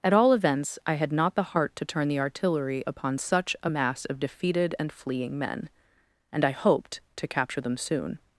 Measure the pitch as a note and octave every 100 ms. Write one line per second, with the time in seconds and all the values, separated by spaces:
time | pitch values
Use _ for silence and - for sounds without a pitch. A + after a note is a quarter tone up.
0 | F#3+ G3+ B3+ B3 F3 C#3 D3 - - D3+
1 | D3+ D3+ E3 - F#3 E3+ D3 - - D#3
2 | D3 C#3+ C#3 - F#3 D#3 C3+ C3+ C3 C#3
3 | C3+ C3+ - F3+ F#3 - E3 D#3 B2+ C3+
4 | - C3+ C#3+ - F3+ F3 F3 - D3+ -
5 | - C3 B2 C#3 C#3 - - _ _ _
6 | _ _ _ D3+ C#3 C3+ G#3+ D3 - -
7 | _ - - - C3 - B2 B2 - D3
8 | D#2 - _